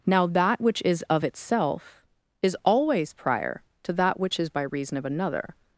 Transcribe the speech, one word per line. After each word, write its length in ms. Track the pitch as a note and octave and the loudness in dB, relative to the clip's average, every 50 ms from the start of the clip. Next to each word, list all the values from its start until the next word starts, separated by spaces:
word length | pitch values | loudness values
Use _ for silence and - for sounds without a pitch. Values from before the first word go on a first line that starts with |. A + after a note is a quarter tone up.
| _ | _
Now, 200 | F#3 F#3+ F#3 F3+ | 4 4 4 4
that 320 | F3 E3+ F3+ F3+ G3 A#3+ - | 4 2 2 2 2 0 2
which 220 | A3+ A#3 A3 - - | 0 0 0 2 0
is 200 | F#3 F3 E3 - - | 0 0 0 0 0
of 160 | D#3+ D#3 D#3 | 0 0 0
itself 800 | C#3 _ - - - - - D#3+ C#3+ - - - - - _ _ _ _ _ _ _ _ _ | -2 _ -8 -4 -2 0 0 0 0 -2 -4 -8 -18 -20 _ _ _ _ _ _ _ _ _
is 160 | - F#3+ F3+ - - | -2 -2 -2 2 2
always 500 | F#3+ G#3 C4 D4+ D#4 C#4 F#3+ D3+ - - | 4 4 4 2 2 0 0 -2 -4 -8
prior 500 | - - C#3 B2 G#2+ - B1 - - _ _ _ _ - | -6 -2 -2 -2 0 -2 -6 -8 -8 _ _ _ _ -8
to 100 | - F3 | -4 0
that 260 | F3+ F3+ F#3+ - - | 2 2 0 2 0
which 200 | F#3+ F#3 - - | -4 -4 -2 -4
is 100 | E3+ D#3 | -4 -4
by 140 | _ D3 C#3+ | _ -4 -4
reason 340 | C3+ - C#3+ C#3 - C#3+ | -2 -4 -6 -4 -4 -6
of 80 | C3+ C#3 | -4 -4
another. 500 | C3+ C#3+ D#3+ G3 F3 C3 D#2 - - - _ _ _ _ | -4 -4 -4 -4 -4 -4 -6 -6 -8 -14 _ _ _ _